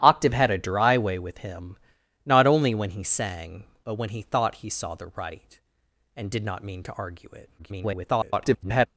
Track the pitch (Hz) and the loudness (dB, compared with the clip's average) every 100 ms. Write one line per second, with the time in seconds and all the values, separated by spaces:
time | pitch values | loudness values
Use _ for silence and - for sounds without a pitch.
0 | 139 - 143 120 127 95 92 98 117 127 | 6 6 2 4 2 2 -2 2 4 4
1 | 104 92 90 - 101 87 87 98 _ _ | 2 -4 -6 -10 -12 -12 -14 -18 _ _
2 | _ _ - 131 131 151 139 107 101 98 | _ _ 4 6 8 6 2 0 -4 -6
3 | - - 104 87 82 90 101 _ - 110 | -6 -4 -4 -8 -12 -16 -18 _ -10 -6
4 | 113 110 - 127 113 - 110 - 87 85 | -6 -8 -2 0 0 -4 -10 -8 -8 -10
5 | 90 - 85 82 _ _ _ _ _ _ | -12 -10 -10 -12 _ _ _ _ _ _
6 | _ - 101 113 104 92 101 92 90 - | _ -10 -6 -6 -6 -8 -10 -12 -10 -10
7 | 92 87 - - 110 _ - 98 101 92 | -10 -12 -18 -20 -20 _ -14 -6 -6 -6
8 | 90 120 110 101 - 123 95 123 120 | -2 -2 0 -2 2 0 0 0 0